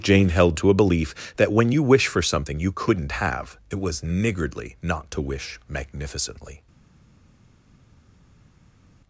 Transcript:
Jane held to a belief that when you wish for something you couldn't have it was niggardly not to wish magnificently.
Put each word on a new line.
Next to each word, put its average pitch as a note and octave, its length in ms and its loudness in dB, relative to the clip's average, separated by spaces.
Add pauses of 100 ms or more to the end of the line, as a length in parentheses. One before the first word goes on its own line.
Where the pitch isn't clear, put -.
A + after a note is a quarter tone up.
Jane G2 280 4
held E2+ 280 4
to F#2+ 120 4
a G2+ 40 6
belief F2 640 0
that G#2+ 140 4
when A#2 200 4
you D3 140 2
wish C3 240 6
for F#2 140 -2
something D2 380 -4
you F#2+ 120 0
couldn't E2 400 -2
have - 480 -6 (120)
it G2+ 100 -6
was F2+ 240 -4
niggardly E2+ 800 -4
not E2 300 -6
to D#2 100 -4
wish C#2 460 -8
magnificently. - 920 -10 (2500)